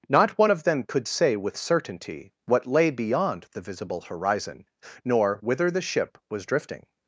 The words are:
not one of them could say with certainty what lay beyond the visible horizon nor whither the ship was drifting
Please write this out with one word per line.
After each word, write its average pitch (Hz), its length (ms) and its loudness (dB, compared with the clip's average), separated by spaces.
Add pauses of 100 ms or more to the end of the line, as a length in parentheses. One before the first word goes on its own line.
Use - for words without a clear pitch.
not 185 260 4
one 214 160 4
of 180 140 0
them 147 200 0
could 120 260 -4
say 135 300 2
with 98 200 -4
certainty 92 720 -4 (140)
what 123 220 2
lay 156 240 2
beyond 120 600 -2
the 98 100 -10
visible 90 400 -8
horizon 92 640 -4 (360)
nor 104 380 2
whither 131 300 0
the 175 120 -4
ship - 360 -4 (100)
was 101 160 -8
drifting - 420 -6 (220)